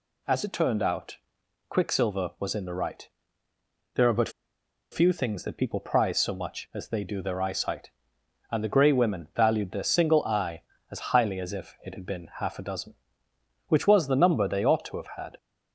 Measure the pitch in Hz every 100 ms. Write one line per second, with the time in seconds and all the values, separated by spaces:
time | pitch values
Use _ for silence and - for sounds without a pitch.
0 | _ _ - 139 202 - 151 110 95 87
1 | - - _ _ _ _ _ - - -
2 | 113 95 90 _ 98 107 90 87 85 -
3 | - _ _ _ _ _ _ _ _ -
4 | 120 110 110 - _ _ _ _ _ -
5 | 180 180 120 101 - - 131 101 - 127
6 | 113 110 - 92 90 - - 107 - 107
7 | 95 98 92 92 95 95 - 82 - _
8 | _ _ _ _ _ 113 107 135 139 131
9 | 113 90 82 - 113 110 95 104 - -
10 | 160 156 110 104 90 82 _ _ _ 113
11 | - 123 110 92 90 98 - - - -
12 | 90 90 85 - 98 - 95 95 - -
13 | _ _ _ _ _ _ _ 156 - 208
14 | 135 131 180 135 98 98 117 131 - 90
15 | - - - - _ _ _